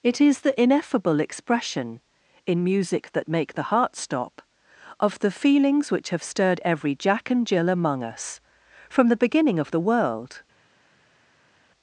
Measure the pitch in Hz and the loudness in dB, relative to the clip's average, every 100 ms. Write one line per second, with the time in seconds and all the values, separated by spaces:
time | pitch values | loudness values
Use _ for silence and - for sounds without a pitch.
0 | 247 240 294 269 - - 240 277 - 240 | -2 4 4 4 0 2 4 4 2 -2
1 | 185 151 - - - 233 - - 117 117 | 0 0 -2 -8 -2 -2 -2 -8 -8 -12
2 | _ _ _ _ - 175 180 196 180 180 | _ _ _ _ -4 0 0 0 0 -4
3 | - - - 165 143 - 139 220 254 - | -4 -8 -2 -4 -4 -6 -2 -2 -2 -6
4 | - 131 - - _ _ _ _ - - | -8 -6 -8 -12 _ _ _ _ -20 -2
5 | 208 - 208 - 285 285 277 294 285 196 | -2 0 -4 0 2 4 4 2 0 -4
6 | - 175 - - 190 180 180 160 147 135 | -2 -8 -6 0 0 0 -2 -2 -2 -2
7 | 196 214 - 247 226 185 170 185 160 135 | 0 0 0 -2 0 0 2 0 0 -2
8 | 117 113 - - _ _ _ - - - | -6 -10 -16 -16 _ _ _ -20 -4 2
9 | 240 233 240 311 311 170 143 165 180 233 | 2 4 2 2 2 0 0 -2 0 0
10 | 151 113 123 - _ _ _ _ _ _ | 0 -2 -10 -18 _ _ _ _ _ _
11 | _ _ _ _ _ _ _ _ | _ _ _ _ _ _ _ _